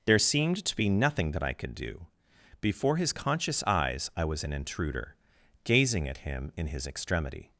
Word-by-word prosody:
There 110 Hz, -1 st, +8 dB
seemed 150 Hz, -, +3 dB
to -, -, +1 dB
be 110 Hz, -2 st, +2 dB
nothing 100 Hz, -, +2 dB
that -, -, -4 dB
I -, -, -1 dB
could -, -, -9 dB
do. 85 Hz, -, -10 dB, 0.5 s
Before 135 Hz, -, +1 dB
his 175 Hz, -5 st, +2 dB
conscious 155 Hz, +2 st, 0 dB
eyes 70 Hz, -10 st, +1 dB
I 85 Hz, -, -1 dB
was 80 Hz, -1 st, -3 dB
an 75 Hz, -, -5 dB
intruder, 70 Hz, 0 st, -5 dB, 0.5 s
gazing 120 Hz, -, +5 dB
at 65 Hz, +1 st, -7 dB
him 70 Hz, 0 st, -8 dB
in 85 Hz, -, -4 dB
his 75 Hz, -3 st, -6 dB
extremity. 70 Hz, 0 st, -4 dB
100 Hz, 180 wpm, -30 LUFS, -, 0.5 s, There